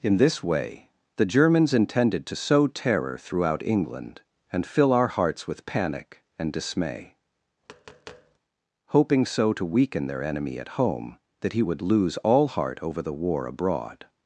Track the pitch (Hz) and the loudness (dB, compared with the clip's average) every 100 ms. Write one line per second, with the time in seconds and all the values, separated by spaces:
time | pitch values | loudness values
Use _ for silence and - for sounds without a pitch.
0 | 110 98 143 - 85 76 57 60 _ _ | 2 4 4 2 -2 -2 -2 -10 _ _
1 | _ - 101 120 160 165 156 123 101 127 | _ -2 2 4 6 6 4 4 2 2
2 | 120 90 - 95 - 147 147 - 135 95 | 0 0 -6 -10 2 2 2 0 -2 0
3 | 65 64 - 90 85 78 - 107 71 64 | -2 -10 -4 0 0 -2 0 0 0 -6
4 | 60 - _ _ _ 90 87 - 139 123 | -14 -18 _ _ _ -6 -2 2 4 4
5 | 123 - 87 73 - 78 - 120 87 69 | 2 0 -2 -2 -10 -10 -6 -4 -2 -4
6 | - - _ - 80 78 - - 82 62 | -12 -20 _ -6 -6 -4 -6 -4 -4 -6
7 | - _ _ _ _ _ - - - - | -14 _ _ _ _ _ -20 -20 -20 -20
8 | - - _ _ _ _ _ _ _ 147 | -20 -20 _ _ _ _ _ _ _ 2
9 | 147 139 120 - 110 104 90 113 135 82 | 4 2 2 0 0 0 0 0 0 -2
10 | 67 67 73 73 71 64 62 - 120 64 | -4 -4 -4 -4 -4 -8 -8 -2 -2 -2
11 | 60 - _ _ 101 113 92 73 90 107 | -10 -16 _ _ -4 -2 -2 -2 2 4
12 | 90 - 107 131 147 - 69 - 80 80 | 2 0 2 4 2 -2 -4 -6 -8 -6
13 | 78 73 87 76 62 65 92 73 58 - | -6 -4 -2 -2 -4 -4 -2 -2 -6 -16
14 | - _ | -20 _